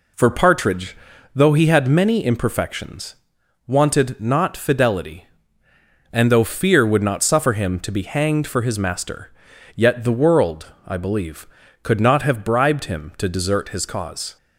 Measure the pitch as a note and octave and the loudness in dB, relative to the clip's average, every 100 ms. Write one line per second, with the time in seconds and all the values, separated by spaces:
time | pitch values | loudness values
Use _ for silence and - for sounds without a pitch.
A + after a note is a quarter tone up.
0 | _ - B2 - F3+ F3 A2 F#2 F#2 - | _ 0 0 4 2 4 0 -2 -8 -16
1 | - - _ C3 D3+ D3+ D#3+ D#3+ C3 D#3 | -20 -20 _ 2 4 4 4 4 4 2
2 | G3+ A3+ A#2+ A#2 A#2+ - E2+ - - - | 2 0 0 -2 -2 -2 -6 -8 -12 -14
3 | - - _ _ _ _ - C3+ D3 C#3+ | -16 -18 _ _ _ _ -2 2 4 2
4 | B2+ - G#2+ C#3+ F3+ - - C3+ B2 F#2+ | 0 -4 -2 0 -2 -4 -4 0 0 0
5 | D#2 E2 _ _ _ _ _ _ _ _ | -8 -16 _ _ _ _ _ _ _ _
6 | _ A#2 A#2 A#2 A2 - F#3 F3 A2 G#2+ | _ 0 4 4 2 -2 4 4 6 2
7 | G2+ F#2+ - D#3 C#3 G#2+ F#2+ F#2 - G2 | 2 0 0 2 0 0 -2 -4 -4 -6
8 | F#2 C#3+ D#3 D3+ D3 B2+ A#2+ G#2 F#2 F2+ | -6 -4 -2 -2 -2 -4 -4 -2 -4 -4
9 | - - - _ _ - - - A#2 A#2+ | -10 -12 -16 _ _ -20 -18 2 2 2
10 | A#2 A#2 D#3 E3 F2+ D#2+ - _ - F#2 | -2 2 2 4 2 -4 -16 _ -10 -6
11 | F#2+ G#2+ E2 D2+ - _ _ _ - G#2+ | -4 -4 -6 -12 -20 _ _ _ -2 2
12 | A2+ C#3+ C3 A#2 G#2+ A#2 C#3+ D3 - E2 | 4 2 0 -2 -2 0 0 0 -4 -8
13 | D2+ - G2 F#2 F2+ G2+ - F#2 - G#2+ | -10 -6 -4 -4 -2 -2 -4 -10 -8 -8
14 | E2 - - - _ | -10 -12 -14 -16 _